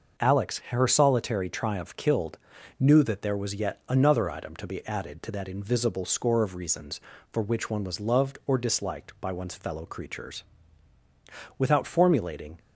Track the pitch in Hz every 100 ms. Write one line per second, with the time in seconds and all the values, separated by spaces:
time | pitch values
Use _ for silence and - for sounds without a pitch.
0 | _ _ 120 139 98 - - 120 127 -
1 | 143 127 - 107 92 - 113 101 85 -
2 | - 127 80 - _ - - _ 135 151
3 | 135 101 104 101 101 101 104 - - 131
4 | 143 135 90 78 80 82 87 92 - 104
5 | - 78 - 98 95 95 98 120 117 95
6 | 92 - 120 117 104 90 87 - 73 -
7 | - - _ 117 104 113 - 107 95 92
8 | 107 123 135 - - 131 117 - 98 76
9 | - - 95 90 90 - - 80 80 -
10 | 73 - - - - - _ _ _ _
11 | _ _ _ - - - 135 147 - 165
12 | 180 139 87 73 76 82 _